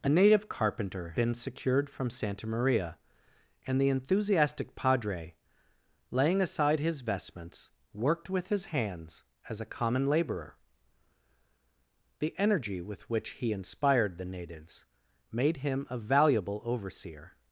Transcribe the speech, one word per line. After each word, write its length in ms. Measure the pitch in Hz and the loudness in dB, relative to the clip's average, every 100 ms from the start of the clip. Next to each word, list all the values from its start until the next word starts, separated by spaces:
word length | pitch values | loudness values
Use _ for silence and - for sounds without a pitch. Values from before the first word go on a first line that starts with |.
A 60 | 131 | 4
native 400 | 160 202 214 - | 6 6 6 2
carpenter 680 | - 107 - 98 95 85 | 0 0 0 -6 -4 -4
been 200 | 80 117 | 0 0
secured 540 | 117 131 - 127 131 - | 0 -6 -4 2 2 0
from 220 | - 127 | -4 -4
Santa 380 | - 107 101 113 | -2 -4 -4 -4
Maria, 500 | 113 131 117 85 - _ _ _ _ _ _ | 0 2 2 0 -10 _ _ _ _ _ _
and 160 | - 131 | -2 2
the 100 | 139 | 2
enthusiastic 840 | 135 131 196 208 185 147 - 107 | 2 0 0 2 2 2 0 -10
padre, 640 | - 131 131 107 90 82 _ _ _ _ _ _ _ _ | -2 2 2 0 -4 -8 _ _ _ _ _ _ _ _
laying 320 | 123 147 190 | 0 2 2
aside 380 | 185 - 147 151 | 0 0 2 2
his 220 | 160 151 | 0 -4
vestments, 680 | 117 95 - 90 85 - - _ _ | -4 -4 -4 -10 -12 -12 -16 _ _
worked 340 | 101 123 165 - | -2 -2 -2 -2
with 200 | 185 175 | -4 -2
his 180 | 202 - | -4 -2
hands 560 | 147 107 87 80 - _ _ - | -2 -2 -4 -10 -16 _ _ -8
as 120 | 104 | -8
a 120 | 110 | -6
common 360 | - 117 127 135 | -2 0 2 2
laborer. 480 | 156 147 92 - - _ _ _ _ _ _ _ _ _ _ _ _ _ _ _ _ | 0 0 -4 -8 -18 _ _ _ _ _ _ _ _ _ _ _ _ _ _ _ _
The 160 | 160 - | -6 0
energy 420 | 208 190 104 92 | 2 2 0 -4
with 280 | 90 101 - | -4 -10 -2
which 220 | 113 - | -2 -2
he 220 | - 120 | -4 -2
inspired 680 | 101 92 - 139 131 104 87 | -2 -6 0 4 4 4 -2
the 60 | |
natives 600 | 92 92 82 82 78 - - _ _ _ _ | -8 -6 -8 -12 -14 -18 -20 _ _ _ _
made 280 | 113 143 156 | 0 0 0
him 280 | 139 135 135 | -2 -2 -4
a 80 | 127 | -8
valuable 640 | 107 139 156 117 90 104 | 2 4 6 4 0 -4
overseer. 720 | 117 120 98 - 90 76 80 _ _ | -2 -4 -4 -8 -12 -12 -16 _ _